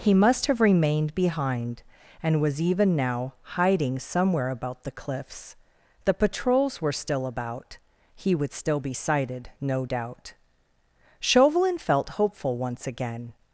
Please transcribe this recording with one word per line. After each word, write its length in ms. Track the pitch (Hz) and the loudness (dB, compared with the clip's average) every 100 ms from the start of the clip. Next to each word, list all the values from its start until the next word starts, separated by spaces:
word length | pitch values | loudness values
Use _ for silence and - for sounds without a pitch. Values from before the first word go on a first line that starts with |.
He 140 | 214 | 4
must 320 | 190 208 262 - | 6 6 4 0
have 120 | 247 | 4
remained 540 | 220 180 151 151 151 | 6 6 4 2 -2
behind, 720 | 185 180 156 135 123 117 120 - - - - | 0 0 0 -2 -2 -4 -8 -16 -20 -20 -6
and 180 | 165 156 | 0 2
was 180 | 147 139 | 2 0
even 360 | 170 180 202 | 0 2 2
now 380 | 160 127 120 131 _ | 2 0 -2 -6 _
hiding 560 | - - 185 190 135 131 | -10 0 2 2 0 -4
somewhere 500 | - 175 190 170 127 | -4 0 2 2 -2
about 340 | 127 127 131 | -4 -6 -8
the 60 | - | -12
cliffs; 680 | - - 135 - - - - _ _ _ _ | -10 -8 -8 -8 -16 -18 -20 _ _ _ _
the 80 | - | -2
patrols 640 | 185 208 - 254 254 277 - | 0 0 0 2 2 2 -2
were 100 | 151 | -4
still 360 | 143 - 139 131 | -4 -4 -4 -4
about, 500 | 123 117 120 - - _ _ _ | -6 -6 -8 -12 -20 _ _ _
he 180 | - 196 | -6 -2
would 180 | 165 143 | 0 -2
still 280 | - - 147 | -4 -2 -2
be 160 | 135 | -4
sighted, 560 | 127 - 147 127 127 123 - | -6 -2 0 -2 -8 -12 -8
no 260 | 139 131 | -4 -2
doubt. 500 | 127 123 117 - - - _ _ _ _ _ _ _ _ | -2 -4 -6 -12 -20 -20 _ _ _ _ _ _ _ _
Chauvelin 600 | - 247 285 320 370 349 | 2 6 6 6 2 0
felt 320 | - 139 - | 0 0 0
hopeful 480 | - 208 - 139 120 | -2 -2 0 -4 -2
once 320 | 127 123 - | -4 -6 -8
again. 460 | 117 120 117 117 - _ | -6 -6 -6 -12 -16 _